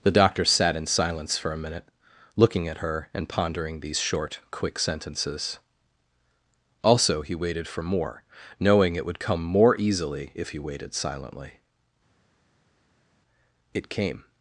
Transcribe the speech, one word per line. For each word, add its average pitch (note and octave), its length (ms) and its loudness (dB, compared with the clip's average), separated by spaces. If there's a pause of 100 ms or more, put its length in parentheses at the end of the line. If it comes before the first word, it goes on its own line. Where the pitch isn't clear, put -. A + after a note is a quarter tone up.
The G2 80 4
doctor F#2+ 340 4
sat E2+ 300 2
in D#2 120 -6
silence E2 500 -2
for - 140 -4
a D#2 60 -6
minute, D#2+ 280 -8 (520)
looking F#2+ 320 4
at D#2 80 -8
her D#2+ 360 -6
and D#2+ 160 -6
pondering D#2+ 500 -4
these D2+ 200 -6
short, - 400 -4 (120)
quick - 260 -4
sentences. - 800 -6 (1300)
Also G2+ 400 4
he F2+ 100 -6
waited E2 340 -4
for - 140 -8
more, E2+ 420 -2 (360)
knowing F#2+ 360 6
it F2 100 -4
would E2+ 140 -6
come E2+ 240 -2
more G2+ 380 6
easily D2+ 540 -2
if - 140 -6
he D#2 100 -10
waited C#2+ 340 -10
silently. C2+ 600 -8 (2250)
It - 160 -6
came. F#2 380 -4 (140)